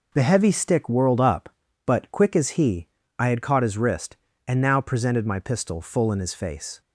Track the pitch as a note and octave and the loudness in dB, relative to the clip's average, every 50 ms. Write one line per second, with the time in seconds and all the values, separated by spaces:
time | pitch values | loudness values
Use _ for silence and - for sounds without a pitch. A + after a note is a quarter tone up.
0 | _ _ _ D3 B2+ C3 F#3 G3 G#3 G#3 F3+ - - - F3+ D3+ - - A#2 B2 | _ _ _ 0 4 4 4 6 4 4 2 0 0 0 0 0 0 0 0 2
1 | C3 C3 B2+ A#2 B2+ B2+ F#2 D2 _ - _ _ _ _ _ _ _ - B2+ G#2 | 2 2 4 4 4 2 2 0 _ -18 _ _ _ _ _ _ _ 0 0 0
2 | - _ - - G3+ G3+ - F3+ C#3 - - - D#3 A#2+ F#2+ F2 D#2+ _ _ _ | -2 _ 0 0 2 2 2 0 -2 0 0 0 0 0 0 -2 -8 _ _ _
3 | _ _ _ - A#2+ B2 B2 A#2 - - C#3+ C3 B2 A2 F#2+ G#2 A#2 A#2+ F#2 - | _ _ _ -2 0 0 0 -2 -2 0 0 2 2 0 -2 0 0 0 0 -2
4 | - - - _ _ _ _ _ _ - B2+ B2+ C3 C3+ C3+ C#3 C3+ - C3 A#2 | -6 -14 -18 _ _ _ _ _ _ -2 -2 0 2 2 2 0 0 -2 -4 -2
5 | A#2 B2 A#2+ A#2 G#2+ A2 G2 F#2+ - - B2 - - - E2+ E2 E2+ - - B2+ | 0 0 0 0 -2 -2 -4 -4 -4 -6 -6 -6 -6 -8 -8 -10 -10 -6 -2 -2
6 | A2+ A2 G#2 G2 F#2 F2 - - G#2 F2 D2 C#2 - - - - _ _ | 0 0 0 -2 -4 -6 -8 -8 -8 -8 -8 -10 -12 -14 -16 -16 _ _